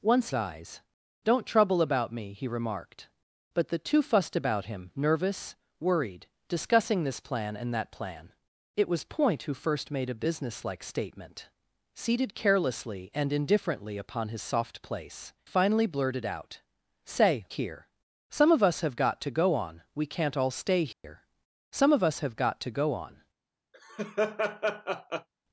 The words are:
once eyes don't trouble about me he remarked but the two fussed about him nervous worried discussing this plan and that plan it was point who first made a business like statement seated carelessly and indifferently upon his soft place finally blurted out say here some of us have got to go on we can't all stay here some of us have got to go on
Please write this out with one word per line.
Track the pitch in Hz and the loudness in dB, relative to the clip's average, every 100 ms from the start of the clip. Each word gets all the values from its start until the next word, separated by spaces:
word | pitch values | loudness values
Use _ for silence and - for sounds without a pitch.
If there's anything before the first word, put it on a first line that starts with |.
once | 208 254 226 | 4 4 2
eyes | 123 98 80 85 - _ _ _ _ | -2 -2 -6 -14 -18 _ _ _ _
don't | - 247 | 2 2
trouble | - 226 202 180 | 4 4 4 4
about | 156 135 117 | 4 2 0
me | 117 101 | -4 -8
he | 101 131 | -6 -4
remarked | 117 117 98 - - - _ _ _ _ | -2 -2 -4 -8 -20 -20 _ _ _ _
but | - 165 | -2 0
the | 170 | -2
two | - 302 | 2 2
fussed | 277 214 - | 4 2 2
about | 160 127 107 | -2 0 -2
him | 98 98 92 135 | -2 -8 -8 -2
nervous | 147 160 190 196 - - _ _ | 2 2 0 -4 -12 -18 _ _
worried | 170 175 113 90 - _ _ | 0 0 -2 -6 -20 _ _
discussing | 170 - 226 - 196 | -6 4 4 4 0
this | 147 - | 0 -4
plan | - 123 107 | -6 -4 -4
and | 107 120 | -4 -4
that | 117 104 | -2 -4
plan | - 98 80 82 _ _ _ _ - | -8 -8 -8 -16 _ _ _ _ -2
it | 190 | 0
was | 170 | 0
point | - - 277 147 | -2 0 2 2
who | - | -4
first | 135 165 151 - | -4 -2 -2 -2
made | 143 127 | -4 -4
a | 113 | -2
business | 139 165 127 - | -2 -2 -6 -6
like | 107 92 | -8 -8
statement | - - 101 - 85 - - _ _ _ _ | -6 -6 -6 -10 -16 -16 -20 _ _ _ _
seated | - - 233 247 | -8 -2 0 -2
carelessly | - 208 196 151 - 117 98 92 | 0 2 4 2 -4 -8 -8 -6
and | 147 143 | -2 0
indifferently | 147 143 208 - 135 107 101 | 0 2 2 2 -4 -6 -8
upon | - 117 107 | -6 -4 -4
his | 113 | -6
soft | - 120 117 - | -2 -2 -2 -10
place | - 101 73 - - _ | -8 -8 -8 -14 -18 _
finally | - 190 196 220 226 | -2 2 4 2 2
blurted | 139 135 123 104 | 0 0 0 -4
out | 85 - - _ _ _ _ | -6 -10 -20 _ _ _ _
say | - - 208 131 - | -10 4 4 4 -4
here | - 104 78 _ _ _ _ _ | -6 -6 -6 _ _ _ _ _
some | - 302 | 4 6
of | 311 | 8
us | 196 - | 4 4
have | 156 | -4
got | 120 127 - | 2 0 0
to | 143 | -4
go | 123 185 | 0 2
on | 135 85 82 _ - | 2 -2 -8 _ -6
we | 151 | -6
can't | - 151 139 | -2 -2 0
all | 131 | -2
stay | - - 185 | -2 0 0
here | 143 - 76 78 _ _ _ _ _ | 0 -6 -18 -18 _ _ _ _ _
some | - 285 | 2 4
of | 285 | 6
us | 170 - | 4 0
have | 143 110 | -6 0
got | 123 - | 0 0
to | 127 | -6
go | 113 151 | -2 0
on | 104 78 - _ _ _ _ _ - - - 208 - 214 208 214 - 214 208 - 175 - 165 _ _ _ | -2 -6 -14 _ _ _ _ _ -20 -20 -12 -6 -2 -2 -2 -4 -2 -4 -4 -8 -8 -8 -10 _ _ _